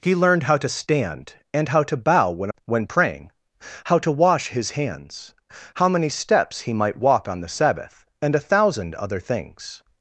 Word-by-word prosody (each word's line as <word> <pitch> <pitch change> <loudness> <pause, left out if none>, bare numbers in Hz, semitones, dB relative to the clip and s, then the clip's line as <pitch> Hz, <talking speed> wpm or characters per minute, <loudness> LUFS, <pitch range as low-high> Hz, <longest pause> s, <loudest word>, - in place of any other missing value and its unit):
He 185 +1 +3
learned 180 -2 +3
how 150 - +6
to 140 -1 -4
stand 130 - -3 0.2
and 150 0 0
how 155 +1 +4
to 150 +1 -4
bow 110 -8 +3
when 100 +4 -6 0.2
when 115 -2 -2
praying, - - 0 0.5
how 170 - +3
to 165 0 -1
wash 170 +2 +3
his 115 -5 -4
hands, 115 - -8 0.4
how 180 0 +3
many 170 -4 +1
steps 135 - 0
he 120 - -6
might 105 -2 -1
walk 130 -2 +2
on 90 -3 -7
the 85 - -11
Sabbath, 80 - -2 0.2
and 145 0 0
a 145 -1 0
thousand 195 - +2
other 100 +3 -6
things. 90 - -8
140 Hz, 185 wpm, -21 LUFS, 105-160 Hz, 0.5 s, how